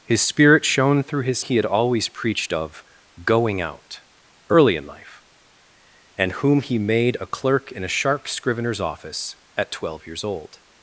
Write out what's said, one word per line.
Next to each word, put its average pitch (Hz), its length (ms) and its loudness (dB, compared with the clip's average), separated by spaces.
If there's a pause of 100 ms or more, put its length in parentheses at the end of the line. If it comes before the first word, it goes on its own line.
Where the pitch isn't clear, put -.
His - 180 2
spirit 151 440 6
shone 139 380 2
through 143 200 -4
his 123 200 -2
he 127 160 0
had 107 80 2
always 110 440 0
preached - 440 -4
of 80 300 -6 (420)
"going 113 360 2
out" - 400 -10 (480)
early 120 260 6
in 71 100 -6
life - 380 -20 (960)
and 92 140 0
whom 143 280 2
he 123 160 -4
made 113 440 0
a 92 60 -8
clerk - 440 -2
in 98 140 -8
a 90 40 -8
sharp - 380 -2
scrivener's 117 540 -4
office 78 560 -8 (200)
at 101 140 -4
twelve 80 340 -8
years 82 200 -10
old. 90 360 -8 (220)